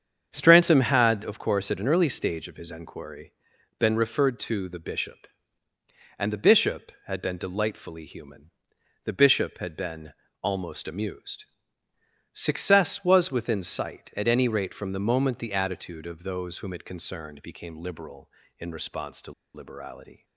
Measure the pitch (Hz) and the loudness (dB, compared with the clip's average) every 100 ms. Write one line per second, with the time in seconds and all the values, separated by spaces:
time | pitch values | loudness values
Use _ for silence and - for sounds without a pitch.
0 | _ _ _ - - 170 175 147 120 131 | _ _ _ 2 8 8 8 4 6 4
1 | 117 110 98 101 113 101 - 95 110 170 | 4 4 -2 -6 -2 0 0 -2 0 2
2 | 160 - 101 82 82 76 85 82 80 85 | 2 0 -2 -2 -8 -10 -10 -10 -10 -10
3 | 78 73 80 _ _ _ _ _ 110 110 | -10 -12 -16 _ _ _ _ _ 2 4
4 | 113 - 135 120 - 107 92 87 80 82 | 0 2 2 0 -4 -4 -4 -8 -6 -6
5 | - - - _ _ _ _ _ _ _ | -6 -10 -20 _ _ _ _ _ _ _
6 | - - 104 101 165 214 - 80 - _ | -20 -4 -4 2 6 6 4 -2 -12 _
7 | - 95 92 90 92 95 110 - - 82 | -6 -4 -4 -4 -4 0 -2 -2 -12 -10
8 | 78 82 71 71 78 _ _ _ _ _ | -12 -14 -16 -18 -20 _ _ _ _ _
9 | - 98 139 - 92 - 90 78 90 80 | -8 4 6 6 0 -4 -8 -4 -6 -6
10 | 78 - _ _ 101 95 87 78 - 82 | -14 -18 _ _ 0 0 -2 -6 -8 -4
11 | 107 73 - - - _ _ _ _ _ | -4 -6 -8 -8 -12 _ _ _ _ _
12 | _ _ _ - - - - 202 180 - | _ _ _ -2 -2 0 4 6 4 -2
13 | 180 185 175 127 117 104 87 - 95 - | 4 4 4 -2 0 -2 0 -2 -4 -8
14 | - - 117 120 123 107 95 - 98 98 | -10 -2 2 4 2 2 -2 -4 -4 -2
15 | 107 127 135 - 113 98 95 90 - 80 | 2 2 2 -2 -4 -2 -2 -4 -8 -8
16 | 82 82 92 92 90 85 95 87 - 90 | -10 -8 -6 -4 -6 -6 -8 -8 -10 -4
17 | - 85 78 73 87 - 87 80 87 82 | -4 -4 -10 -12 -14 -12 -12 -8 -8 -8
18 | 78 69 69 _ _ _ 85 82 - 80 | -12 -14 -20 _ _ _ -10 -6 -4 -4
19 | 73 - - 76 _ 73 69 69 67 65 | -6 -8 -12 -16 _ -16 -14 -12 -12 -14
20 | 67 71 _ | -18 -20 _